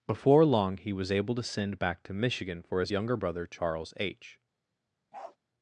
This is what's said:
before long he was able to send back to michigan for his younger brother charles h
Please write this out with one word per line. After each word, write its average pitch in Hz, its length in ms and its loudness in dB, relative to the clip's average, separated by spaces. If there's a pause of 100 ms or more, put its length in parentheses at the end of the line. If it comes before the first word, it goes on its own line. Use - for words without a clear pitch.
before 139 380 6
long 101 320 2
he 104 160 -6
was 95 180 -4
able 101 240 2
to 120 80 -4
send 101 340 -4
back 87 260 -2
to - 100 -12
michigan 95 500 -4
for 92 180 -2
his 90 140 0
younger 107 260 0
brother 87 320 -4
charles 80 520 -4
h - 420 -8 (1200)